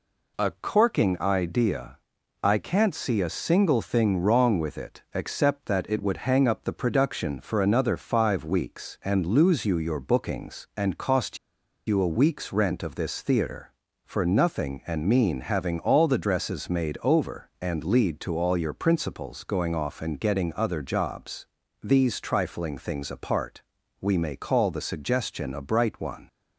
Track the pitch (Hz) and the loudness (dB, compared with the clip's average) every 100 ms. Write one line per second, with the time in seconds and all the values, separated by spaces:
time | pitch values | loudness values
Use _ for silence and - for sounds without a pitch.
0 | _ _ _ - 101 - - 208 233 - | _ _ _ -2 -2 -2 0 4 4 4
1 | 101 90 98 95 87 85 113 69 60 65 | 2 2 0 0 0 2 2 0 -6 -18
2 | _ _ _ _ 101 107 - 190 214 - | _ _ _ _ 2 2 0 0 0 0
3 | - 110 85 - - 180 190 123 - 120 | -2 0 0 -4 0 2 4 2 2 2
4 | 110 92 92 120 123 95 78 69 57 - | 2 2 4 4 4 2 0 -6 -12 -14
5 | _ 98 87 - 143 139 - 98 87 107 | _ -6 -6 2 2 2 -2 -2 0 -2
6 | 98 85 127 131 131 110 - - 127 120 | -2 -2 2 4 2 2 -4 -2 0 2
7 | 135 - 78 69 - 107 98 117 123 82 | 0 -2 -4 -4 -2 2 4 4 2 -2
8 | - 117 110 95 78 90 65 - - - | 0 2 2 0 0 0 -2 -8 -16 -10
9 | 98 101 85 120 180 143 107 87 80 76 | -2 0 2 4 4 2 0 0 0 -4
10 | 67 123 - 64 52 - - - 101 95 | 0 0 0 -6 -8 -14 -12 -4 -2 -2
11 | - 131 - - _ _ _ _ - 101 | 0 0 0 -12 _ _ _ _ -2 0
12 | 90 85 151 - - 104 101 - 82 - | 2 4 2 2 -4 0 0 0 -6 -4
13 | 80 - - 127 69 62 - _ _ _ | -4 -4 0 0 0 -6 -14 _ _ _
14 | _ 107 87 107 165 - 71 69 - 80 | _ 0 2 4 2 0 -4 -6 -6 -2
15 | 82 127 101 67 71 101 87 85 110 139 | 2 4 4 0 -2 -2 0 -2 2 2
16 | 160 120 101 92 - 85 - 87 80 71 | 2 0 0 -2 -2 -8 -2 -2 -2 -2
17 | 131 160 85 - - _ 90 82 78 123 | 0 2 0 -10 -16 _ -4 -4 0 2
18 | 98 73 - 82 87 90 78 - 165 170 | 2 -2 -4 -2 0 0 -2 -2 0 0
19 | - - 65 58 - 98 85 82 73 - | -2 -8 -10 -12 -4 -2 0 0 -4 -4
20 | 82 76 104 98 87 87 107 82 69 101 | -6 -2 0 0 -2 -2 -2 -2 -2 -2
21 | 78 50 - - - _ _ _ 104 135 | -2 -6 -12 -16 -16 _ _ _ 2 2
22 | 127 - - 110 90 - 82 71 - 73 | 2 -2 -2 -2 -2 -4 -4 -4 -4 -4
23 | 71 69 - 104 62 - _ _ _ _ | -6 -10 -2 -2 -2 -12 _ _ _ _
24 | 98 92 80 69 - 127 101 80 - 82 | 0 2 0 -4 0 2 2 -2 -6 -6
25 | 73 127 - - 67 71 69 113 120 - | -2 -2 -2 -6 -6 -6 -2 0 0 -2
26 | 78 - - _ _ | -8 -8 -18 _ _